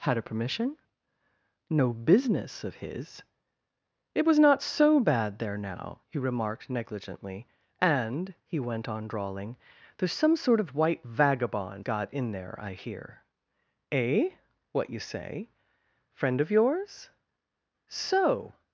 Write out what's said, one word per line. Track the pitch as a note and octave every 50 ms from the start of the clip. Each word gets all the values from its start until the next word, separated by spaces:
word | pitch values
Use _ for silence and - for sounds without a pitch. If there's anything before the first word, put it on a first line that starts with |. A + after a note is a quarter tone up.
Had | - D3 B2
a | A2+ -
permission? | - A2 A2 A2+ C3 - - A#3 C4+ D#4 _ _ _ _ _ _ _ _ _ _ _ _ _ _ _ _ _ _ _
No | D#3+ D3+ C3 B2 A#2
business | A2+ A#2 C3+ F3 A#3+ C#4 C4 F#3 A#2+ - - - - -
of | F#2+ -
his. | - G2+ - - A#2 D3+ - - - - _ _ _ _ _ _ _ _ _ _ _ _ _ _ _ _ _ _
It | - D#4
was | D#4+ D#4 D4
not | D4+ D4 C#4+ C#4 -
so | - - - D4 D4+ D#4 D4
bad | A3+ D#3+ C3+ A#2 A2 G#2 G2+
there | A2 A#2 G#2 G2+ G#2
now, | G#2 G2+ F2+ - - - F2 _ _ _
he | -
remarked | D3 B2+ C3 B2 A#2+ A2 G#2+ A2 - - -
negligently, | B2+ B2 A2+ - A2 G2+ - - - - - G2 F#2+ G2+ B2 _ _ _ _ _ _ _
and, | - F3 D3+ C3 A#2 A2 A#2+ D#3 F#3 F#3+ F3+ _ _
he | _ - D3
went | B2 A#2+ A#2 A2+ A2 -
on | G#2+ A2 G#2+
drawling, | G#2+ - G#2+ G2 G2 G2 G2 G2 A2 B2 _ _ - - - - - _
"There's | - F#3+ F3
some | - - - D#4 E4
sort | D4+ - B3+ A#3 G#3+
of | G3+ C#3 B2
white | D3 D#3 E3 E3+ - -
vagabond | A#2+ A2+ A#2+ D3 C#3 C#3 B2 B2 G#2+ A2 G#2 F#2+ G2+ G2+ G2
got | G2+ - A2+ G#2+ G#2 - -
in | C#3+ B2+ A2+
there, | G#2 F#2+ F#2 G2 - -
I | G#2+ G2+ F#2+
hear.... | F#2+ - B2 G2+ - - - - - _ _ _ _ _ _ _ _ _ _ _ _ _ _
Eh? | - C3+ A#2+ A#2+ C#3 G3+ D#4 F#4 - _ _ _ _ _ _ _ -
What | - - -
you | A#2 G#2+
say? | - - - F#2+ - - - D#3 A3+ _ _ _ _ _ _ _ _ _ _ _ _ _
Friend | _ - - B2+ B2+ B2+
of | D3+ E3
yours? | G#3 G#3+ A3+ B3+ D4+ F#4 G4+ - - - - - _ _ _ _ _ _ _ _ _ _ _ _ _ _ _
So! | _ - - - - F#4+ F#4+ F#4+ B3+ C3+ G2+ - - - _ _ _